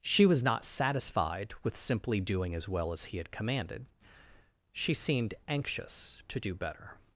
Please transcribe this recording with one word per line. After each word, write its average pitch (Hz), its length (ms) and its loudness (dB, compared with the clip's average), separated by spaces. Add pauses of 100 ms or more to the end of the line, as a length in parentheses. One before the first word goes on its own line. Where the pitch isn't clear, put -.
She - 240 6
was 170 180 6
not 117 220 2
satisfied 104 880 2 (100)
with - 140 -2
simply 113 420 2
doing 92 360 0
as 82 120 -4
well 85 240 -2
as 82 140 -2
he - 120 -8
had 85 140 -8
commanded; 117 540 -4 (880)
she - 200 -2
seemed 120 400 2 (140)
anxious - 800 -4
to - 120 -6
do 95 160 -4
better. - 420 -8 (180)